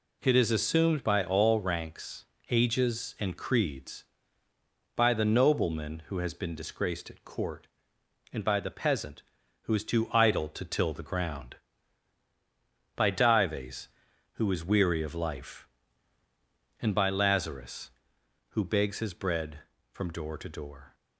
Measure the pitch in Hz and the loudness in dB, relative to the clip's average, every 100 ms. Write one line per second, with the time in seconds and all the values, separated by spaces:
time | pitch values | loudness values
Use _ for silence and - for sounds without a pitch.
0 | _ _ 135 123 110 110 - 165 165 156 | _ _ 2 4 4 0 2 2 2 2
1 | 113 101 87 95 110 110 92 85 80 - | 2 2 2 4 6 4 0 -2 -4 -10
2 | - - _ _ - 120 120 127 123 110 | -14 -14 _ _ -2 0 2 0 -2 -2
3 | - - 98 87 - 127 87 69 - - | -10 -6 -6 -4 0 0 0 -4 -14 -16
4 | _ _ _ _ _ _ _ _ _ - | _ _ _ _ _ _ _ _ _ 0
5 | 120 110 107 113 135 139 90 80 76 80 | 0 2 2 4 4 4 0 -2 -6 -8
6 | - 92 87 - 87 80 80 - 95 87 | -6 -4 -4 -4 -6 -6 -10 -4 -4 -4
7 | - - - - 92 76 _ _ _ _ | -10 -18 -12 -6 -6 -6 _ _ _ _
8 | _ _ _ 120 101 101 95 - 151 131 | _ _ _ -4 0 0 -2 -2 -2 -2
9 | 73 73 _ _ _ _ - 110 - 117 | -4 -14 _ _ _ _ -2 0 2 0
10 | 110 113 113 90 78 - 90 - 85 76 | 2 4 4 4 -2 -8 -6 0 0 -2
11 | 78 92 85 71 62 - _ _ _ _ | -4 -2 -2 -4 -10 -18 _ _ _ _
12 | _ _ _ _ _ _ _ _ _ - | _ _ _ _ _ _ _ _ _ 0
13 | 107 92 120 113 90 76 65 - - _ | 0 4 4 6 4 -2 -8 -12 -16 _
14 | _ _ _ - 104 90 82 104 92 82 | _ _ _ -2 0 0 2 4 4 2
15 | 78 82 82 67 - - - _ _ _ | -2 -2 -4 -4 -12 -16 -20 _ _ _
16 | _ _ _ _ _ _ _ _ 113 98 | _ _ _ _ _ _ _ _ 0 2
17 | 98 98 101 98 80 69 62 - - _ | 2 4 4 4 0 -10 -12 -14 -16 _
18 | _ _ _ _ _ - 90 104 104 - | _ _ _ _ _ -4 0 0 0 -2
19 | 110 - 95 82 78 73 - _ _ - | -6 -4 -2 -2 -4 -10 -18 _ _ -6
20 | 90 82 78 78 90 78 71 69 71 _ | -6 -4 -8 -8 -10 -10 -12 -14 -20 _
21 | _ | _